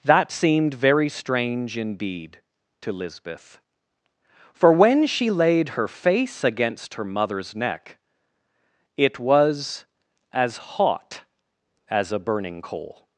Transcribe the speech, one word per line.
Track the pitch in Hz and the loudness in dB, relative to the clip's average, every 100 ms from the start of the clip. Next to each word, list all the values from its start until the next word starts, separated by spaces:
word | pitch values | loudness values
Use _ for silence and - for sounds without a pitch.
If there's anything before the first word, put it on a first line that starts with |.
That | 139 165 170 | 6 4 4
seemed | - 170 156 156 | 0 2 2 0
very | 131 135 147 147 | 2 2 4 0
strange | - - 127 120 120 123 113 | -4 -4 -2 -2 -4 -6 -6
indeed | 110 95 101 90 80 - _ _ _ _ | -6 -4 -6 -6 -12 -18 _ _ _ _
to | - | -10
Lisbeth, | 92 90 - 87 80 - - _ _ _ _ _ _ _ _ - | -6 -8 -10 -14 -14 -16 -20 _ _ _ _ _ _ _ _ -20
for | _ 170 | _ 4
when | 165 214 277 | 8 6 6
she | 311 - 233 | 0 0 -2
laid | 185 165 165 151 | 2 2 2 0
her | - 107 | -4 -6
face | - 180 202 254 - | -2 0 0 -2 -2
against | 135 110 117 - - | -2 0 -4 -4 -14
her | - | -10
mother's | 101 98 104 98 92 | -6 -2 -2 -4 -8
neck, | 107 120 82 - - _ _ _ _ _ _ _ _ _ - | -6 -6 -6 -12 -20 _ _ _ _ _ _ _ _ _ 0
it | 139 - | 0 0
was | 123 143 151 143 139 - - _ _ _ _ | 2 4 4 0 -8 -12 -16 _ _ _ _
as | 127 123 - | -2 -2 -4
hot | - - 185 87 _ - _ _ _ _ _ _ _ | -14 -2 0 0 _ -20 _ _ _ _ _ _ _
as | 107 95 | -4 -2
a | 104 | -4
burning | 90 107 95 85 | -4 -4 -6 -10
coal. | - 87 76 - _ | -10 -10 -10 -16 _